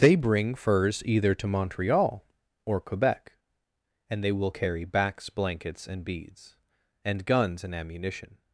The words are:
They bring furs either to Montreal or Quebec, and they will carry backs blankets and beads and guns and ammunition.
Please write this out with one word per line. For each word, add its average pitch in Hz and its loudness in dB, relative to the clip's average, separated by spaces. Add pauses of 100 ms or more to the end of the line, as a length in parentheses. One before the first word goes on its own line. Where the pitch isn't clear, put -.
They 151 8
bring 113 2
furs 101 2
either 104 4
to - -4
Montreal 98 0 (420)
or 101 0
Quebec, - -2 (680)
and 107 -6
they 101 2
will 98 0
carry 85 -4
backs 98 -2
blankets 87 -6
and 92 -8
beads 85 -10 (480)
and 101 -2
guns 110 2
and 90 -8
ammunition. 85 -8 (140)